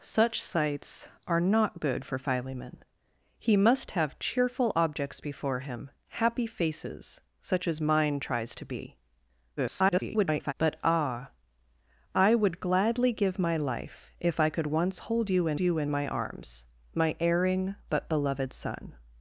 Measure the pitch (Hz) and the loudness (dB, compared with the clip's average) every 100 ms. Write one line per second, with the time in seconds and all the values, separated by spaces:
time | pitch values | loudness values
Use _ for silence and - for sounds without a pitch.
0 | - - 233 - - 170 151 143 - - | -2 2 2 0 -2 0 0 -2 -8 -14
1 | - - - 170 175 220 214 - 147 123 | -16 -16 -2 2 4 4 2 0 -2 -2
2 | 135 135 - 127 127 131 123 - - _ | -4 -6 -2 -4 -4 -8 -10 -14 -20 _
3 | _ _ _ _ - 202 208 262 - 185 | _ _ _ _ 2 4 4 2 -2 -2
4 | 151 - - 254 247 - 240 165 165 151 | -2 -4 -4 0 -2 0 0 2 0 -2
5 | 139 - 151 - 139 127 135 120 127 _ | -6 -6 -10 -4 -2 -2 -4 -8 -10 _
6 | _ - 233 233 226 - 165 151 - - | _ -2 0 0 -6 -2 -2 -2 -8 -8
7 | - - _ _ - 180 175 156 151 156 | -12 -16 _ _ -2 0 0 -2 2 2
8 | 151 143 - 120 117 - 131 123 - _ | 2 -2 -2 -4 -4 -10 -8 -8 -8 _
9 | _ _ _ _ _ - 123 - 190 254 | _ _ _ _ _ -4 -4 2 2 2
10 | 110 214 180 151 - - 160 - - 165 | 0 0 0 0 -4 0 0 0 0 2
11 | 143 120 135 _ _ _ _ _ _ _ | 0 -4 -10 _ _ _ _ _ _ _
12 | _ 190 196 226 208 165 180 180 214 233 | _ 2 4 6 2 0 0 2 2 2
13 | 247 226 190 185 175 160 143 120 - - | 0 2 0 2 0 2 0 -2 -6 -14
14 | - _ - - 156 160 151 156 180 185 | -20 _ 0 2 0 2 0 2 0 -2
15 | - 233 196 185 165 151 180 160 147 143 | -2 -2 2 2 2 2 2 2 0 0
16 | 143 127 113 - - - - _ _ 165 | -2 -4 -4 -8 -12 -14 -16 _ _ 0
17 | 160 - 170 170 185 190 190 196 - 151 | 0 2 2 2 2 2 -2 -6 -2 -4
18 | - 156 143 139 135 - 123 - - - | 0 0 0 0 -4 -4 -6 -6 -10 -16
19 | - - | -20 -20